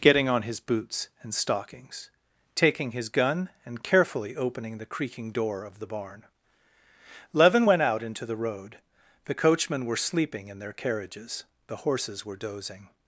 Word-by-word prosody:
Getting 140 -2 +8
on 125 -2 +3
his 115 0 -6
boots 115 -1 -2
and - - -12
stockings, - - -3 0.5
taking 150 -4 +4
his 120 -1 -5
gun, 145 - +1
and 120 -1 -12
carefully 180 - +3
opening 115 -3 -5
the 110 - -10
creaking 120 -2 -7
door 110 -4 -3
of 100 -2 -15
the - - -9
barn, 105 -1 -10 1.1
Levin 180 +9 +8
went 185 -6 +7
out 110 -6 +2
into 115 +1 -7
the 115 -1 -5
road. 110 -3 -6 0.5
The - - -4
coachmen 160 -4 +3
were 115 -1 -2
sleeping 150 - 0
in 100 0 -14
their 105 0 -9
carriages, 110 -2 -5 0.2
the - - -10
horses 100 +1 -1
were 100 -2 -10
dozing. 100 -2 -9
115 Hz, 160 wpm, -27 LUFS, 105-140 Hz, 1.1 s, Getting